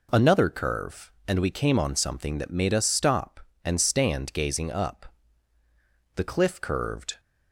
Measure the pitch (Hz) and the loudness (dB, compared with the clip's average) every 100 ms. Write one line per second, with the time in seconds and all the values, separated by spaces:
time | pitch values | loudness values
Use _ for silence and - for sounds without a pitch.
0 | - 120 131 180 90 - 65 57 50 - | 2 4 6 6 2 0 -4 -4 -8 -14
1 | - _ - 95 92 - 143 123 73 69 | -20 _ -2 0 0 0 2 2 2 -2
2 | - 67 76 73 71 87 95 107 - - | -4 -4 -4 -4 -4 -2 2 2 0 2
3 | 151 117 - - - _ - 87 - - | 2 0 -4 -16 -20 _ -4 0 0 2
4 | 127 71 67 - 73 71 80 69 80 - | 0 0 -4 -2 -2 -2 -4 -4 -4 -6
5 | - _ _ _ _ _ _ _ _ _ | -20 _ _ _ _ _ _ _ _ _
6 | _ - 92 - 180 - - 69 57 55 | _ -6 -4 2 0 0 -4 -4 -4 -6
7 | - - _ _ _ | -10 -14 _ _ _